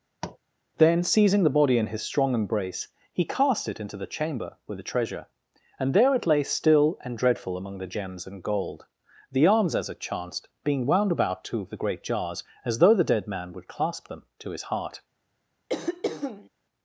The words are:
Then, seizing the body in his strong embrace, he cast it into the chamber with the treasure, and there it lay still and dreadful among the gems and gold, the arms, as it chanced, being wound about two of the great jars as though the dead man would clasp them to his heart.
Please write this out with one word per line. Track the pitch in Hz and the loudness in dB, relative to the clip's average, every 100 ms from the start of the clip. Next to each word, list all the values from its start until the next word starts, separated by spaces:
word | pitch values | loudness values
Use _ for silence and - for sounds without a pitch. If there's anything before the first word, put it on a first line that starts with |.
| _ _ - - _ _ _ - | _ _ -14 -14 _ _ _ 4
Then, | 160 170 | 4 4
seizing | 175 - 208 202 | 2 4 4 4
the | 165 | 2
body | 139 143 120 | 4 4 2
in | 110 | 0
his | 110 | -4
strong | - - 135 | -4 0 0
embrace, | 120 104 107 92 - - _ _ | 0 0 -2 -2 -8 -12 _ _
he | - | -4
cast | 170 - 285 220 - | -2 0 0 0 -4
it | 95 | -6
into | 104 101 | -8 -6
the | 95 | -8
chamber | - 160 131 92 - - | -4 -4 -4 -6 -10 -10
with | 98 | -10
the | |
treasure, | - 123 113 90 78 _ _ _ _ _ | -4 -2 -2 -6 -10 _ _ _ _ _
and | 135 | 2
there | 160 262 | 4 4
it | 269 170 | 2 2
lay | 147 | 2
still | 139 - 156 151 151 - | 2 0 4 6 4 0
and | 127 117 | -8 0
dreadful | 127 120 - 90 | 2 2 -2 -6
among | 98 98 | -6 -8
the | 92 | -6
gems | 104 95 92 - | -6 -6 -10 -12
and | 95 | -8
gold, | 107 104 85 82 - _ _ - _ | -4 -2 -4 -8 -18 _ _ -20 _
the | 131 165 | 2 4
arms, | 220 185 | 4 2
as | 113 95 | 0 -4
it | 90 | -10
chanced, | - 92 90 - _ _ - | -6 -6 -6 -12 _ _ -2
being | 139 123 | 0 2
wound | 185 208 | 2 2
about | 139 98 92 - | 0 0 -2 -4
two | 113 | -6
of | 90 | -4
the | 110 | -4
great | 107 92 | -4 -4
jars | - 113 87 87 - _ 127 | -4 -4 -4 -6 -12 _ -6
as | 113 | 4
though | 180 | 6
the | 214 143 | 6 4
dead | 113 95 | 2 0
man | 95 90 | -6 -8
would | 90 - | -12 -14
clasp | - 160 - - | -4 -4 -4 -14
them | 82 _ _ | -16 _ _
to | 101 | -10
his | 82 | -8
heart. | - 107 82 - _ _ _ _ _ _ _ - - - - - 269 208 202 _ _ _ | -4 -4 -4 -10 _ _ _ _ _ _ _ -6 -6 -4 -6 -4 -8 -8 -18 _ _ _